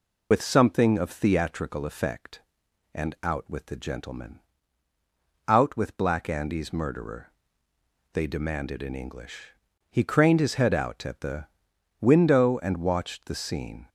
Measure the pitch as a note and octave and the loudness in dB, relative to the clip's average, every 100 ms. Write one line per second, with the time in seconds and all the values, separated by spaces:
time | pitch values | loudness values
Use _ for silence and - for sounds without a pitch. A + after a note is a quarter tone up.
0 | _ _ _ G#2+ - C#3+ B2 - A#2 G#2 | _ _ _ 0 4 4 4 4 4 2
1 | F2+ - A2 F2+ E2 - D#2+ D2+ D2 - | -2 0 2 2 0 -6 -8 -6 -8 -4
2 | D2 A1+ - - _ _ _ _ _ - | -6 -6 -16 -20 _ _ _ _ _ -8
3 | D#2 - F2 D2+ - D2 - C2+ D2+ B1+ | -8 -6 -4 -4 -6 -12 -10 -10 -8 -8
4 | - B1+ A#1 - _ _ _ _ _ _ | -8 -12 -14 -18 _ _ _ _ _ _
5 | _ _ _ _ - A2 C#3+ - G2+ - | _ _ _ _ 4 4 4 0 -6 -2
6 | F#2+ E2 - D2+ D2+ E2 D2+ E2 D2+ B1 | -2 0 -4 -4 -4 -6 -6 -6 -6 -8
7 | A1 A1+ - _ _ _ _ _ _ _ | -12 -14 -16 _ _ _ _ _ _ _
8 | _ F2+ D#2 D#2 D#2+ D2 C#2 C2 C2+ C2 | _ -4 -4 -4 -4 -4 -6 -8 -8 -8
9 | B1+ B1+ - - - _ _ _ _ - | -10 -14 -18 -18 -20 _ _ _ _ -2
10 | A2 - D#3+ E3 C#3+ - A#2+ F2 B1 - | 0 4 6 6 2 2 2 2 -2 -8
11 | C2+ - C#2 C#2+ D2 _ _ _ _ _ | -14 -8 -8 -8 -12 _ _ _ _ _
12 | A2 D#3+ E3 C3+ B2 B2+ F#2+ E2+ F2+ F2+ | 6 6 6 4 4 0 -4 -2 0 -2
13 | - - - - - D#2+ A#1+ A1+ A#1+ | -4 -14 -10 -10 -6 -8 -8 -14 -18